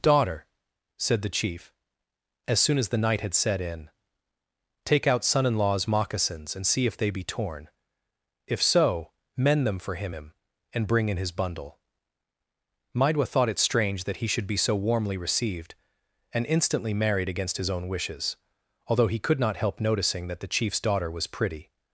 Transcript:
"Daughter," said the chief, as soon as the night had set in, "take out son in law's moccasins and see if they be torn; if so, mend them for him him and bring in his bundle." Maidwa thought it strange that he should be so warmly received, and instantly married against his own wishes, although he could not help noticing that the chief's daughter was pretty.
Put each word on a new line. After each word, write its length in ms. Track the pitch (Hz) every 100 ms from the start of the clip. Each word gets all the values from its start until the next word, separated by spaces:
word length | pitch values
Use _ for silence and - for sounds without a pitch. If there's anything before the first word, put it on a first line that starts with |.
"Daughter," 460 | 156 147 107 80 - _ _ _ _ _
said 240 | - 113
the 80 | 101
chief, 420 | - 104 87 - _ _ _ _ _ _ _ -
as 120 | 120
soon 200 | - 143
as 100 | 113
the 80 | 110
night 240 | 110 110
had 140 | 101
set 260 | - 113 95
in, 280 | 87 82 78 _ _ _ _ _ _ _ _ _
"take 220 | - 151
out 180 | 143 123
son 220 | - 139
in 120 | 131 110
law's 300 | 101 98 -
moccasins 680 | 107 104 101 - 82 76
and 100 | 95
see 220 | 98 - 123
if 100 | -
they 140 | 104
be 120 | 98
torn; 460 | 87 - 101 76 76 _ _ _ _ _ _ _ -
if 160 | 123
so, 480 | - 175 143 87 82 _ _ -
mend 300 | 139 151 123
them 100 | 95
for 160 | -
him 220 | 85 95
him 200 | 82 76 _ _ _ _
and 160 | 120 107
bring 220 | 117 107
in 80 | 92
his 140 | 92
bundle." 480 | 85 92 80 73 _ _ _ _ _ _ _ _ _ _ _ _ 123
Maidwa 320 | 139 156 127
thought 220 | 139 120
it 80 | 104
strange 480 | - 120 104 98 92
that 120 | 95
he 100 | 110
should 200 | - 98
be 80 | 101
so 180 | -
warmly 440 | 104 104 117 104 95
received, 560 | 87 - 113 87 82 - _ _ _ _ _
and 140 | 117 120
instantly 480 | 165 - 135 110
married 340 | 104 107 98 92
against 300 | 92 92 -
his 120 | 90
own 180 | 92 90
wishes, 500 | 90 - 73 - - _ _ _ _ -
although 220 | 117 110
he 120 | 110
could 180 | - 139
not 200 | 117 101
help 240 | 107 -
noticing 460 | 110 107 95 90 87
that 120 | 87
the 80 | 98
chief's 320 | - 107 -
daughter 320 | 110 101 85
was 160 | 82 -
pretty. 440 | - 104 80 - _ _